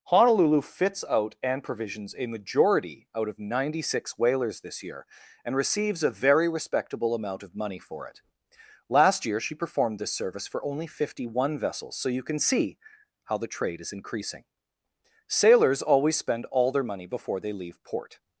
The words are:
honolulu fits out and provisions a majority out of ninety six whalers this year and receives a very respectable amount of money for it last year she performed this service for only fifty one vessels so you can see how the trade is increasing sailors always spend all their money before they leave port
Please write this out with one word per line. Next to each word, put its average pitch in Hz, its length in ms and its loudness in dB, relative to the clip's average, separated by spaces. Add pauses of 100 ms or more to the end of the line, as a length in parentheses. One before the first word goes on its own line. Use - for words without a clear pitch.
honolulu 185 560 6
fits - 460 -2
out 110 340 0
and 131 220 -2
provisions 107 540 -8
a 131 100 -4
majority 113 880 0
out 113 140 -2
of 104 100 -12
ninety 135 420 -4
six - 360 -4
whalers 120 440 2
this - 200 -12
year 71 240 -12 (400)
and 127 100 -4
receives 175 480 0
a 139 60 2
very 139 400 4
respectable 117 640 -2
amount 101 300 -4
of 90 120 -16
money 101 240 -6
for 73 280 -12
it - 140 -20 (680)
last 156 360 4
year 110 140 -2
she - 160 -6
performed 117 440 -2
this 104 120 -6
service 98 360 -6
for - 180 -6
only 143 220 -4
fifty - 380 -6
one 127 320 -2
vessels 95 380 -4
so - 140 -4
you 127 140 -2
can 151 160 -4
see 147 380 0 (480)
how 110 120 -2
the 110 100 -4
trade 87 320 -4
is 85 140 -10
increasing 98 500 -10 (840)
sailors 180 540 6
always 151 360 2
spend 120 280 -4
all 127 260 2
their 135 120 0
money 98 220 -6
before 98 340 -6
they 104 140 -6
leave 90 300 -10
port - 380 -8 (180)